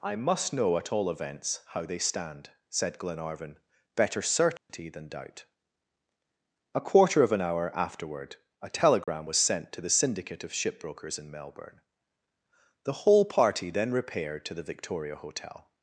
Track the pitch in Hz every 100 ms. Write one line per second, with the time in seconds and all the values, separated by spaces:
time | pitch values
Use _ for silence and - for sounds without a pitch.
0 | 101 104 135 185 - 135 104 85 - 110
1 | 92 82 73 71 - - - - 82 90
2 | - 101 82 71 - _ _ - 90 -
3 | 90 80 80 78 78 73 _ _ _ -
4 | 104 107 - - 165 - _ - 82 78
5 | 78 73 - - - _ _ _ _ _
6 | _ _ _ _ _ _ _ 135 - 190
7 | 180 160 117 107 90 85 85 80 87 -
8 | 80 73 69 - _ _ - - 165 113
9 | - 78 80 78 - 92 80 - 87 -
10 | 139 95 - 85 85 - - - 80 73
11 | 80 78 76 76 71 - - - _ _
12 | _ _ _ _ _ _ _ _ - 139
13 | - 208 202 - 113 - 90 95 117 127
14 | 123 95 76 76 - 85 80 76 - 90
15 | 76 73 76 - - - _ _